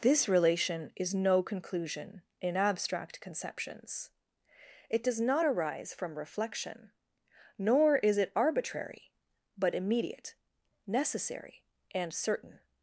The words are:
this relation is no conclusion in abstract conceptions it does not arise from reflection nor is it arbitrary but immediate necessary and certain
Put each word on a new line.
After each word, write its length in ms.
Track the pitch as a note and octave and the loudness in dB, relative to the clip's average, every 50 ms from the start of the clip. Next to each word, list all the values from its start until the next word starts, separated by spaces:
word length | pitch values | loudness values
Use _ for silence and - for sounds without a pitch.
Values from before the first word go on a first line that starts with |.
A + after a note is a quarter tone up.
this 260 | - A#3+ D4 C#4+ - | 6 6 4 4 4
relation 640 | - F#3+ F3+ E3+ E3 E3+ E3+ - - E3+ E3 D#3+ - _ | 4 4 6 6 6 4 4 0 -2 -2 -4 -6 -10 _
is 180 | - F#3 F3+ G3 | -6 -4 -2 0
no 300 | F#3+ F#3+ F#3+ F#3 F#3 F3+ | 2 4 4 4 4 4
conclusion 800 | - G#3 F#3 F3+ - - F3 E3+ D3+ - - D3 - - F3+ _ _ _ _ | 0 -6 -6 -6 -4 -4 -4 -4 -4 -6 -8 -8 -12 -14 -18 _ _ _ _
in 180 | - F3+ F3 | -4 -2 0
abstract 640 | F#3 G3 G#3 F#3+ F3 - - F#3 E3+ - - - - | 2 2 2 0 -2 -4 -4 -4 -6 -6 -10 -16 -14
conceptions 880 | - F#3 E3 - - - - - - - - - - - - - - - _ _ _ _ _ _ _ _ _ - - - - - - _ | -14 -12 -10 -8 -10 -10 -8 -10 -10 -10 -10 -14 -14 -12 -12 -12 -12 -14 _ _ _ _ _ _ _ _ _ -20 -20 -20 -20 -20 -6 _
it 140 | - A#3 A3+ | -2 0 0
does 180 | B3+ A#3 A3+ | 0 0 0
not 240 | A3+ A#3+ C4+ D#4 E4+ | 0 0 2 2 2
arise 500 | D4+ A#3+ F3+ D#3+ D3+ D3 C3+ - - - | 2 2 2 0 -2 -4 -6 -10 -12 -8
from 240 | - F#3 E3 D#3 | -6 -6 -6 -6
reflection 760 | D3+ D3+ - - - G#3+ A3+ A3 - - - - - - - _ _ _ _ _ _ _ _ _ - - - _ | -8 -10 -6 -4 -4 -4 -4 -4 -8 -8 -8 -10 -14 -18 -20 _ _ _ _ _ _ _ _ _ -20 -20 -20 _
nor 400 | - F#3+ G#3 B3 D4 D#4 D4+ D4 | -2 2 4 6 6 6 6 6
is 200 | - - G#3+ G#3 | 6 4 4 4
it 140 | G3+ G3 - _ | 4 2 2 _
arbitrary 760 | G3+ A#3+ D#4 D4 A#3+ A#3+ - - D3+ - - - - - _ _ _ _ _ _ _ _ _ _ | 2 2 4 2 0 -2 -2 -8 -8 -8 -8 -12 -16 -20 _ _ _ _ _ _ _ _ _ _
but 180 | G3 F#3+ F3+ D#3+ | -2 -2 0 0
immediate 600 | F3+ F#3 G3 A3+ A#3+ G3 - - - - - - _ _ _ _ _ _ _ _ _ _ | 0 0 0 0 0 0 -2 -6 -10 -14 -20 -20 _ _ _ _ _ _ _ _ _ _
necessary 760 | G3+ F#3+ C4+ - - - E3+ - - - - - - - - _ _ _ _ _ _ - | -2 -2 0 0 -2 -4 -6 -6 -6 -8 -10 -12 -16 -20 -20 _ _ _ _ _ _ -6
and 200 | F#3 F3+ E3 - | -4 -4 -4 -6
certain 480 | - - - G#3+ - - - - - _ _ _ _ | -4 -2 -2 -2 -2 -4 -16 -20 -20 _ _ _ _